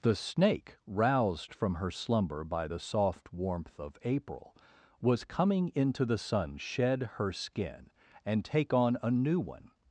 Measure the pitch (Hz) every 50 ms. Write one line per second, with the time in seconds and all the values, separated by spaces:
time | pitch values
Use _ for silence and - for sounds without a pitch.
0 | - 120 104 - - - - - 180 208 - - _ - - _ _ - 95 98
1 | 113 123 135 135 117 101 85 82 - - - _ - 98 90 82 98 90 - -
2 | - - 117 110 98 78 73 76 78 80 82 82 80 76 82 85 - - - 107
3 | 101 95 87 - _ - - 87 92 95 90 87 80 - _ - 73 76 - -
4 | - 120 131 143 143 - 71 62 - - _ - - - - - - _ _ _
5 | - 120 123 113 - - - - 190 196 202 185 180 170 - 143 135 139 127 -
6 | 135 117 117 101 - - 117 104 92 71 71 71 - - - - 123 123 131 127
7 | 127 104 - - 107 98 92 - - - _ - 95 80 - 50 - - _ _
8 | _ _ - - _ 104 107 110 98 - - 156 147 _ 139 123 123 120 120 127
9 | - 117 127 123 127 147 170 185 117 67 62 - - 117 _ _ _ _